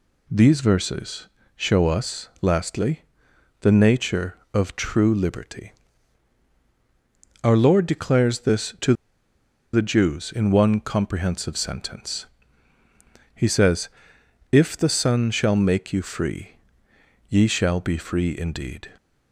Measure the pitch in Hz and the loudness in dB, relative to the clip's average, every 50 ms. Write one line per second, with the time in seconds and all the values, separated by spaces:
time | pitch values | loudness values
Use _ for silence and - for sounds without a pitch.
0 | _ _ _ _ _ _ - 101 110 135 156 139 135 110 98 87 - - - - | _ _ _ _ _ _ 2 4 6 6 6 4 2 2 2 2 0 -6 -8 -10
1 | - - - - - _ _ _ _ _ _ _ - - 107 92 85 80 80 101 | -10 -12 -16 -18 -18 _ _ _ _ _ _ _ -2 0 2 2 2 2 0 -2
2 | - - - - - - _ _ - 92 85 82 - - - - - 127 156 - | -4 -8 -12 -14 -16 -20 _ _ -2 0 0 0 -4 -6 -6 -4 -4 -4 -4 -6
3 | _ _ _ _ _ _ _ _ _ _ _ _ - 104 104 104 104 107 120 127 | _ _ _ _ _ _ _ _ _ _ _ _ 2 4 6 6 6 4 4 2
4 | - - - 90 90 92 - _ _ _ - 104 95 - - - - - - 113 | -2 -6 -6 -6 -6 -8 -12 _ _ _ -2 -2 -2 -2 -6 -12 -10 -2 0 2
5 | 107 110 113 101 92 85 - - - _ - - - - _ _ _ _ _ _ | 2 2 2 0 -2 -2 -4 -8 -16 _ -18 -18 -18 -20 _ _ _ _ _ _
6 | _ _ _ _ _ _ _ _ _ _ _ _ _ _ _ _ _ _ _ _ | _ _ _ _ _ _ _ _ _ _ _ _ _ _ _ _ _ _ _ _
7 | _ _ _ _ _ _ _ _ - 120 113 113 117 135 175 202 180 165 156 - | _ _ _ _ _ _ _ _ 0 2 4 6 6 4 4 4 2 -2 -6 -6
8 | - - 135 127 123 120 120 - _ 113 110 107 - - - _ - - 123 - | -2 0 2 2 2 0 -2 -2 _ -2 -2 -2 -4 -12 -12 _ 0 0 0 0
9 | _ _ _ _ _ _ _ _ _ _ _ _ _ _ - 117 110 107 - 110 | _ _ _ _ _ _ _ _ _ _ _ _ _ _ -2 -2 0 2 2 2
10 | 98 82 73 76 - - - 120 107 101 98 101 104 107 107 107 - - - 107 | 2 2 0 -6 -12 -10 -6 -2 0 2 4 4 4 4 2 0 -4 -4 -4 -4
11 | 101 - 101 87 90 92 87 - - - 78 - - - - - - - - - | -2 -2 -4 -4 -4 -4 -4 -4 -8 -10 -8 -8 -8 -8 -10 -12 -12 -14 -16 -14
12 | _ - - - - _ _ _ _ _ _ _ _ _ _ _ _ _ _ _ | _ -12 -12 -12 -14 _ _ _ _ _ _ _ _ _ _ _ _ _ _ _
13 | _ _ _ - _ _ _ - 123 107 - - 104 92 87 - - - _ _ | _ _ _ -20 _ _ _ -2 -2 0 2 4 2 2 2 0 -6 -14 _ _
14 | _ _ _ _ _ _ _ _ _ _ - 139 165 - - - 160 156 - - | _ _ _ _ _ _ _ _ _ _ 4 4 4 2 -2 -4 -2 -2 -2 -2
15 | - 127 120 120 117 113 110 - - 107 104 101 101 95 92 98 - - - 95 | -2 0 0 0 -2 -2 -2 -2 0 0 2 2 2 2 0 0 -2 -4 -6 -6
16 | 90 - - - 85 69 50 50 - - _ _ _ _ _ _ _ _ _ _ | -6 -6 -6 -6 -4 -4 -6 -8 -14 -18 _ _ _ _ _ _ _ _ _ _
17 | _ _ _ _ _ _ - 98 110 110 - - 98 87 87 90 - 95 85 78 | _ _ _ _ _ _ 2 2 2 2 2 0 0 0 0 -2 -2 -4 -4 -4
18 | - - - 87 90 87 73 - 82 82 76 - 69 64 71 73 - - _ _ | -6 -4 -2 -2 -2 -2 -2 -4 -6 -8 -8 -8 -12 -12 -12 -14 -18 -20 _ _
19 | _ _ _ _ _ _ | _ _ _ _ _ _